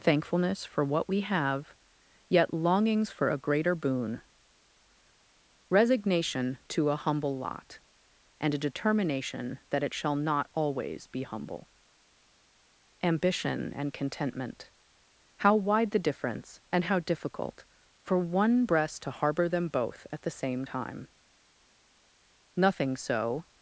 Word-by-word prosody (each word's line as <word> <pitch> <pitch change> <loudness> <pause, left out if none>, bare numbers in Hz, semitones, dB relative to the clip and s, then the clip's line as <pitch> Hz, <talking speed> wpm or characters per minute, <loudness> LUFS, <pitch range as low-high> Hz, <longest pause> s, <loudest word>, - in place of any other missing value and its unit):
Thankfulness 175 +4 +2
for 150 - -1
what 145 +3 0
we 195 +1 +1
have, 150 -8 -1 0.5
yet 170 -2 +5
longings 210 +6 +3
for - - +1
a - - 0
greater 150 +5 +2
boon; 130 -7 -2 1.5
resignation 180 - +3
to 150 -2 +2
a 145 - +2
humble 150 -2 -1
lot, 130 - -8 0.6
and 150 -1 +1
a 145 - -4
determination 145 - -1
that 145 0 0
it 145 - -2
shall 150 -2 -1
not 145 0 0
always 150 -4 -2
be 130 - -7
humble; 110 -5 -9 1.4
ambition 180 +1 +1
and 140 0 -4
contentment 135 -3 -5 0.7
how 200 0 +7
wide 215 +1 +3
the 215 - +3
difference, 130 - -4
and 180 0 +2
how 195 +1 +3
difficult 170 -1 -5 0.4
for 185 - +1
one 205 +8 +4
breast 155 -7 +1
to 140 - -5
harbor 150 +5 +1
them 175 0 0
both 130 -7 -3
at 150 - -9
the 170 - -2
same 130 -3 -4
time! 130 -3 -7 1.5
Nothing 180 -8 +3
so 120 +6 -2
155 Hz, 125 wpm, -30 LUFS, 140-180 Hz, 1.5 s, how